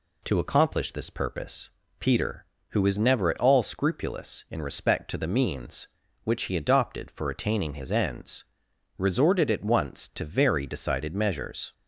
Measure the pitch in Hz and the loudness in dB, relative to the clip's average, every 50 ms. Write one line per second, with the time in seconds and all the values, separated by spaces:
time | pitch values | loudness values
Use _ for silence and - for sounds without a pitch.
0 | _ _ _ _ _ - 107 90 82 - - 139 160 156 - 82 71 - - 73 | _ _ _ _ _ 0 0 0 0 2 2 2 2 4 0 -2 -4 -2 -4 -4
1 | - - _ - 71 62 - - 50 - - - - - _ _ _ _ _ _ | -6 -6 _ -4 -4 -4 -4 -6 -6 -4 -4 -4 -4 -8 _ _ _ _ _ _
2 | - 135 127 95 71 55 - - - _ _ _ _ _ - 107 95 101 98 101 | 0 2 2 2 0 -2 -4 -10 -16 _ _ _ _ _ 0 2 2 4 2 4
3 | 110 127 131 117 95 85 - - 117 131 139 127 117 - - - 139 156 160 - | 2 2 2 2 2 0 0 2 4 4 4 4 4 0 -2 0 -2 -2 0 -2
4 | - 69 55 - - - - - - _ - 82 76 71 - - - - 104 - | -4 -4 -4 -4 -4 -4 -4 -4 -8 _ -6 -6 -4 -2 -2 0 2 2 0 0
5 | - - - 76 82 82 95 127 131 95 71 65 60 - - - - _ _ _ | -2 -6 -6 -4 -2 0 2 2 0 0 -2 -6 -6 -4 -4 -4 -4 _ _ _
6 | _ _ _ _ _ 110 120 - - - 92 82 76 - 131 139 123 - - 58 | _ _ _ _ _ -2 -2 0 0 -2 -2 -2 2 2 2 2 2 -2 -6 -10
7 | 57 - _ - 80 71 69 - - 101 110 107 92 76 67 71 67 69 98 117 | -10 -10 _ -4 -4 -4 -4 -2 -2 -2 0 0 -2 -2 -4 -6 -4 -2 0 0
8 | 101 71 62 55 - - - - - _ _ _ _ _ _ _ _ _ _ - | 0 -2 -4 -8 -6 -4 -4 -4 -4 _ _ _ _ _ _ _ _ _ _ 0
9 | 92 98 87 117 139 170 196 185 156 117 107 - - 104 117 104 78 65 - - | 0 2 4 4 4 4 4 2 2 2 0 -2 2 2 2 2 2 0 -2 -4
10 | - - _ - 82 76 87 123 147 127 90 73 69 69 - - - 76 67 65 | -4 -4 _ -8 -8 -2 0 2 2 4 2 0 -2 -2 -2 -2 0 0 0 0
11 | 73 78 82 101 107 104 85 71 58 50 - - - - _ _ _ | -2 -4 -2 0 0 0 0 -2 -6 -6 -6 -6 -6 -6 _ _ _